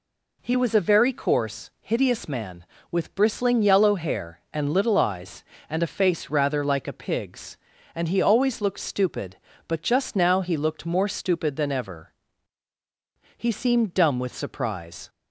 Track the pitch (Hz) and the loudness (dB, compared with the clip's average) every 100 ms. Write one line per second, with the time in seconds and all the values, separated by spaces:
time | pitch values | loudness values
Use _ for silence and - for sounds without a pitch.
0 | _ _ _ _ - 247 247 220 170 208 | _ _ _ _ -2 0 2 2 4 4
1 | 254 254 - 135 110 - - _ - 226 | 4 0 0 2 0 -8 -18 _ -4 2
2 | 262 226 - 131 98 87 - - _ 170 | 2 0 -4 -6 -6 -10 -18 -20 _ -4
3 | - - 214 - 240 240 208 190 208 196 | -4 0 0 2 0 2 4 6 4 2
4 | 156 110 85 - _ 151 143 170 220 196 | -2 -4 -6 -14 _ -4 0 0 2 2
5 | 117 90 92 - _ - - 160 165 - | 2 -2 -10 -16 _ -20 -8 -4 -4 0
6 | 190 170 - 147 139 147 143 139 139 135 | 0 0 -2 0 0 0 0 -2 -4 -10
7 | - 143 98 - - - _ _ _ 160 | -4 -4 -4 -14 -18 -20 _ _ _ -6
8 | 170 190 156 226 269 - 202 - - - | -2 2 4 4 2 0 -4 -4 -8 0
9 | 190 120 95 - _ - - 165 - 247 | 0 0 -8 -12 _ -20 -6 -6 0 0
10 | - 202 175 185 175 156 156 - 170 180 | 0 0 2 2 0 0 -2 -4 -2 0
11 | 202 - - 170 156 139 147 135 104 82 | 0 -2 -2 0 -2 -2 -2 -2 -4 -12
12 | 80 _ _ _ _ _ _ _ _ _ | -14 _ _ _ _ _ _ _ _ _
13 | _ _ _ _ 240 - 247 240 214 190 | _ _ _ _ -4 -2 0 2 2 2
14 | 160 123 127 - 143 - 123 92 85 - | 2 2 -4 -6 -10 -4 -4 -4 -10 -16
15 | - _ _ | -18 _ _